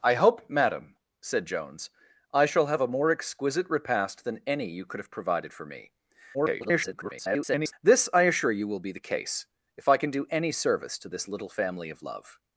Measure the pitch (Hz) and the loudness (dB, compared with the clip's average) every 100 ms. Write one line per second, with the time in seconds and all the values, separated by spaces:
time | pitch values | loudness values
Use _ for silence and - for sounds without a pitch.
0 | 120 123 202 - - 147 123 76 76 _ | 2 6 6 4 -4 2 2 0 -10 _
1 | _ _ - 120 87 87 73 73 - _ | _ _ -4 -4 -2 -6 -6 -14 -18 _
2 | _ _ _ 139 147 175 143 151 127 127 | _ _ _ 2 4 4 2 0 0 0
3 | 156 160 - - 139 147 180 151 139 113 | 0 0 -4 -4 -2 -2 -2 -4 0 0
4 | 98 - 120 113 - 143 104 85 90 101 | 0 -6 -8 -6 -4 -4 -4 -8 -8 -10
5 | - - 90 85 76 - 76 67 50 _ | -10 -6 -2 -2 -2 -14 -14 -14 -18 _
6 | _ _ - 139 156 - - 165 - - | _ _ -10 -2 -2 -2 0 0 -2 -8
7 | - - - 147 - 143 151 - 170 254 | -12 -8 -2 -2 0 -2 -2 2 6 6
8 | - 180 180 - 127 101 104 101 95 90 | 6 4 4 4 2 2 -2 -4 -6 -10
9 | - 82 - - - _ _ - - 139 | -4 -4 -4 -10 -12 _ _ -2 4 4
10 | 147 139 143 160 165 - 143 92 69 - | 4 -2 -2 -2 -2 0 0 0 -2 -12
11 | 92 85 - 98 98 - 95 90 82 78 | -10 -10 -8 -8 -6 -2 -2 -2 -8 -10
12 | 71 52 - - _ | -10 -12 -14 -20 _